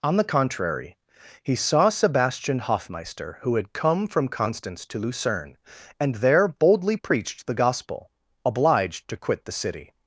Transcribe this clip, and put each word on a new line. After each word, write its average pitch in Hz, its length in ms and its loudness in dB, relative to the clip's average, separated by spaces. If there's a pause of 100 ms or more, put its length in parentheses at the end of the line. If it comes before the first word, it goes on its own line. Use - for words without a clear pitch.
On 156 140 2
the 208 140 0
contrary 90 640 -2 (460)
he 135 120 0
saw 160 360 4
Sebastian 131 680 0
Hofmeister, 85 800 -6
who 120 140 0
had 104 180 -4
come 180 340 0
from 139 220 -2
Constance 107 560 -6
to - 120 -8
Lucerne, 101 600 -4 (420)
and 139 140 0
there 139 340 4
boldly 185 480 4
preached - 540 -4
the 117 100 -4
gospel, - 540 -2 (340)
obliged 120 600 0
to 110 100 -10
quit - 280 -4
the - 120 -10
city. 80 380 -8 (100)